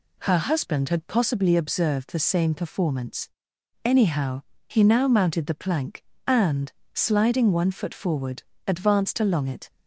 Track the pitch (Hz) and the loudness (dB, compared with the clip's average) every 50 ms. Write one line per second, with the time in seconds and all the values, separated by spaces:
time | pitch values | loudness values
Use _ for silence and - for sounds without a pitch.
0 | _ _ _ _ - - 180 165 160 226 311 311 - - 156 139 135 - 175 165 | _ _ _ _ 0 0 0 0 2 0 -2 -2 -2 -2 -2 -2 0 -2 -2 -4
1 | _ - - 226 247 - 214 190 196 180 170 170 156 - - - 170 156 143 135 | _ -2 -2 -2 0 0 -2 0 2 2 2 2 0 -2 -2 -2 0 0 0 -2
2 | 131 - - 160 - - - 175 165 160 156 - 175 - - - 180 156 135 127 | -4 -6 -6 -4 -4 -2 0 0 0 0 -2 -2 -6 -6 -2 -2 -2 0 -2 -4
3 | 120 123 - - - _ _ _ _ _ _ _ _ _ _ _ _ 240 262 262 | -6 -6 -8 -12 -14 _ _ _ _ _ _ _ _ _ _ _ _ 2 4 4
4 | 226 170 143 147 139 131 127 135 - _ - - _ _ - 226 208 208 226 247 | 4 4 2 0 -2 -2 -4 -6 -10 _ -20 -20 _ _ 2 4 4 6 4 4
5 | 269 269 247 214 185 170 - 170 147 151 156 _ - 190 175 147 131 160 - - | 4 2 2 2 2 2 0 -2 -4 -4 -6 _ -2 -2 -2 -2 -2 -6 -10 -16
6 | _ - - _ _ - 262 240 202 165 139 139 139 - _ _ - _ _ - | _ -20 -20 _ _ 0 2 2 2 2 0 -2 -4 -6 _ _ -20 _ _ -6
7 | - - 214 208 214 233 233 262 240 214 175 170 175 190 180 - - - - - | -2 0 2 2 2 2 2 2 2 2 2 2 0 0 -2 -4 -8 -8 -8 -6
8 | - 180 156 139 131 131 127 - _ _ - - _ - 180 175 185 214 202 202 | -4 -2 -2 -2 -2 -6 -6 -8 _ _ -20 -10 _ -4 -4 0 2 2 2 2
9 | 190 - - - 220 202 180 151 135 135 131 - - - _ _ _ | 0 -2 -2 -2 -2 0 0 0 -2 -4 -6 -8 -14 -20 _ _ _